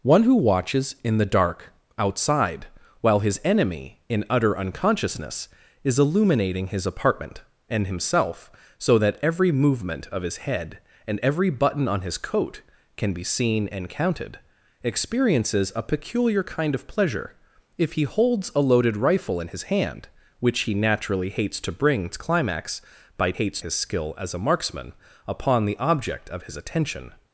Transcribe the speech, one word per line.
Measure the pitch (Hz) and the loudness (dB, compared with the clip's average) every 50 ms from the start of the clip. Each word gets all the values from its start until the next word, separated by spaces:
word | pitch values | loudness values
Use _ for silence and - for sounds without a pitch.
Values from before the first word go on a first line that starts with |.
| - | 6
One | 120 151 208 226 | 6 6 8 8
who | 240 262 | 6 6
watches | 226 143 107 92 92 90 - - 135 135 - - _ - | 6 6 4 4 4 2 0 -2 -2 -2 -2 -10 _ -2
in | 117 110 110 | 0 2 2
the | 107 | 2
dark, | 101 - 98 90 87 85 - - - _ _ _ _ _ | 4 4 4 4 4 0 -6 -16 -20 _ _ _ _ _
outside, | - 104 98 101 - - - 151 147 113 90 80 - - - - - - - _ _ | -2 -2 0 0 0 0 0 2 2 2 0 -2 -8 -14 -18 -20 -20 -20 -20 _ _
while | - 113 107 104 | 4 4 4 4
his | 104 107 98 - - | 4 0 -2 0 0
enemy, | 170 214 220 151 95 85 71 65 - - _ _ _ | 2 2 2 2 0 -2 -6 -10 -14 -18 _ _ _
in | 117 107 104 - | -2 -2 0 0
utter | 127 123 113 107 - | 2 2 4 2 2
unconsciousness, | 92 95 92 - - - 202 226 - - 98 - - 78 64 - - - - - _ - _ _ _ - | 0 -4 -6 -4 0 0 0 2 2 -2 -4 -4 -6 -10 -10 -10 -12 -12 -14 -18 _ -20 _ _ _ -2
is | 139 120 135 | 0 4 4
illuminating | 143 147 160 208 220 196 156 113 98 92 90 92 95 | 4 4 4 4 4 4 4 4 2 0 0 -2 -4
his | 92 - 95 92 | -4 -4 -4 -4
apartment | 98 - - - 135 - - 78 73 - - - _ _ _ _ _ | -4 -6 0 0 0 0 0 -8 -12 -12 -18 -20 _ _ _ _ _
and | 120 107 101 | -2 -2 -2
himself | 90 95 87 - - - 175 113 87 82 - - - - - - - _ _ | -2 -4 -6 -4 0 0 0 0 0 -4 -10 -16 -20 -20 -20 -20 -20 _ _
so | - - 123 | 2 4 4
that | 110 104 104 101 - | 6 4 2 0 0
every | - 160 165 170 185 185 | -2 -2 0 2 2 2
movement | 151 131 143 147 135 120 92 87 80 71 - | 4 4 4 2 2 0 -4 -6 -6 -8 -8
of | - - 95 87 | -8 -6 -4 -4
his | 85 - | -4 -6
head | - - 143 127 90 82 80 - - _ _ _ _ _ | -6 -6 -4 -4 -4 -6 -8 -14 -18 _ _ _ _ _
and | - 104 104 | -6 -4 0
every | - 131 147 165 196 190 | 0 0 2 2 0 0
button | 139 113 139 143 - 147 139 | 2 2 0 0 2 0 0
on | 107 98 98 | 0 0 -2
his | 90 90 - | -2 -6 -8
coat | - - - - 214 - - - - _ _ _ _ _ _ _ | -8 -6 -2 -2 -2 -2 -2 -6 -16 _ _ _ _ _ _ _
can | - 117 104 87 | -4 -2 -2 -2
be | 87 - | -4 -4
seen | - - - 123 117 110 110 104 | -6 -2 0 0 2 2 0 0
and | 98 101 98 90 90 | -2 -4 -8 -8 -8
counted, | - - 151 185 175 - 58 53 - - _ _ _ _ _ _ _ _ | -4 -2 -2 -2 0 -2 -6 -12 -12 -18 _ _ _ _ _ _ _ _
experiences | - 120 - - - - 220 247 269 233 170 120 107 - - 101 98 - - | -6 -4 -4 -4 -4 -2 0 2 2 4 4 2 2 2 0 0 0 0 -2
a | - - | -6 -2
peculiar | - 151 143 - - - 240 247 233 208 202 | -2 -2 -4 -4 -4 -2 0 2 2 2 0
kind | 180 - - - 160 151 135 | -2 -4 -4 -4 -2 -2 -2
of | 127 - | -4 -6
pleasure, | - - 214 202 156 110 87 - - - _ _ _ _ - _ _ _ | -6 -2 0 0 0 0 -4 -8 -8 -16 _ _ _ _ -20 _ _ _
if | - 170 151 - | -2 -2 -2 0
he | 160 147 | -2 -2
holds | 131 - - 233 247 247 202 185 - - | 0 2 2 2 4 2 0 -4 -2 0
a | 143 | 0
loaded | 143 131 123 123 120 117 107 | 4 6 6 6 6 4 2
rifle | 104 117 151 185 185 - - 92 87 | 2 2 2 2 0 0 -4 -4 -4
in | 82 85 | -4 -6
his | - 87 - | -8 -10 -4
hand, | - 190 202 135 80 62 - - - _ - _ _ _ _ | -2 0 0 0 -2 -4 -10 -16 -20 _ -20 _ _ _ _
which | 120 123 120 - | 0 0 0 0
he | - 113 101 | -2 -2 0
naturally | 101 107 110 107 104 - - 101 92 92 95 | 0 2 2 0 0 0 -2 -2 -2 -2 -4
hates | - - 107 95 - - | -2 -2 -4 -2 -4 -6
to | - - | -8 -8
bring | 85 - 143 147 143 107 87 | -4 0 2 2 2 2 -2
its | 85 - | -6 -8
climax | - - - 165 175 147 101 82 78 - - - - - - - - - _ _ | -8 -4 -2 0 0 0 -2 -4 -4 -8 -10 -12 -12 -14 -20 -20 -20 -20 _ _
by | - 95 90 | 0 0 0
hates | 90 - 110 98 - - | 0 0 -4 -4 -4 -6
his | - 85 - | -8 -6 -4
skill | - - - - 87 78 78 - | -4 -4 -4 -4 -4 -4 -4 -6
as | - 98 87 | -8 -8 -8
a | - 87 | -6 -4
marksman | 98 135 175 165 - - - 73 62 60 - - _ - - - _ - | 0 0 0 0 -2 -8 -8 -10 -12 -14 -18 -20 _ -20 -20 -14 _ -8
upon | 98 - - 139 127 117 107 | -8 -4 0 2 2 2 2
the | 104 104 - | 0 -2 -2
object | 120 151 165 143 113 - 71 - - - | 0 0 0 0 0 -6 -8 -8 -10 -10
of | - 90 - | -10 -10 -10
his | - 73 | -10 -14
attention. | 73 - - - 160 151 - - 67 64 58 - - _ _ | -12 -12 -4 -2 -2 -2 -2 -4 -10 -12 -14 -18 -20 _ _